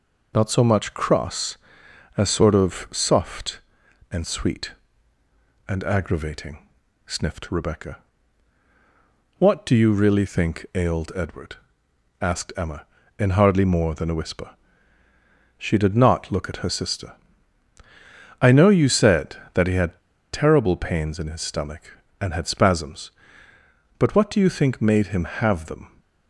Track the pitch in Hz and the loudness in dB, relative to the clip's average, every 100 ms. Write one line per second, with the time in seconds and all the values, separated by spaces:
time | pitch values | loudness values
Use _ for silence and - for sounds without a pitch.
0 | _ _ _ 110 110 - 120 104 - - | _ _ _ -2 0 2 4 2 0 -8
1 | - 123 - - - - _ - - - | 0 0 0 -8 -10 -10 _ -20 -20 -20
2 | _ - 98 - 110 101 92 - - - | _ -2 -2 4 4 6 2 -4 -12 -8
3 | - 131 - - - - _ _ _ _ | 0 0 0 -10 -12 -14 _ _ _ _
4 | _ 87 82 - 90 - - - _ _ | _ -8 -8 -4 -4 -4 -12 -16 _ _
5 | _ _ _ _ _ _ - 95 87 98 | _ _ _ _ _ _ -8 -6 -2 -4
6 | 87 87 78 71 76 76 _ _ _ _ | -2 -4 -4 -10 -14 -18 _ _ _ _
7 | _ - 80 - - 87 78 76 - 69 | _ -6 -6 -8 -8 -6 -6 -10 -14 -18
8 | _ _ _ _ _ _ _ _ _ _ | _ _ _ _ _ _ _ _ _ _
9 | _ _ _ _ 190 175 - 117 110 101 | _ _ _ _ 2 2 0 2 4 4
10 | 104 101 98 - 82 80 - 92 85 82 | 2 2 -2 -2 -2 -4 -8 -4 -2 -4
11 | 80 92 82 - - - _ _ _ _ | -6 -8 -8 -10 -20 -20 _ _ _ _
12 | _ _ 92 85 - - 82 73 - _ | _ _ -4 -4 -8 -8 -8 -10 -18 _
13 | _ - 101 92 101 92 95 87 82 78 | _ -4 0 4 4 4 2 2 0 -4
14 | 82 80 - - - _ _ _ _ _ | -4 -4 -8 -14 -16 _ _ _ _ _
15 | _ _ _ _ _ _ - 107 101 107 | _ _ _ _ _ _ -4 0 0 4
16 | 123 92 - 95 - - 90 - 90 - | 4 2 -2 -6 -6 -10 -8 -6 -8 -10
17 | - - _ _ _ _ _ _ _ - | -14 -20 _ _ _ _ _ _ _ -20
18 | - - - - 127 131 190 196 139 - | -20 -20 -20 2 6 8 8 6 4 4
19 | 117 80 - - - - 90 92 85 _ | 4 4 -2 -16 -6 -2 0 0 -2 _
20 | _ _ _ - 147 156 107 85 - 85 | _ _ _ -2 2 2 2 -2 -2 -4
21 | 78 78 78 80 - 80 73 76 - - | -4 -6 -10 -8 -8 -8 -8 -12 -18 -20
22 | _ _ 95 80 78 - 101 85 73 - | _ _ -6 -4 -6 2 2 2 -6 -14
23 | - _ _ - - _ _ _ _ _ | -20 _ _ -20 -20 _ _ _ _ _
24 | 123 202 214 214 190 - 139 - 110 107 | 2 2 0 2 2 2 -2 2 2 2
25 | 104 98 82 - 113 87 80 76 - _ | 2 -2 -4 -2 0 0 -4 -14 -16 _
26 | _ _ | _ _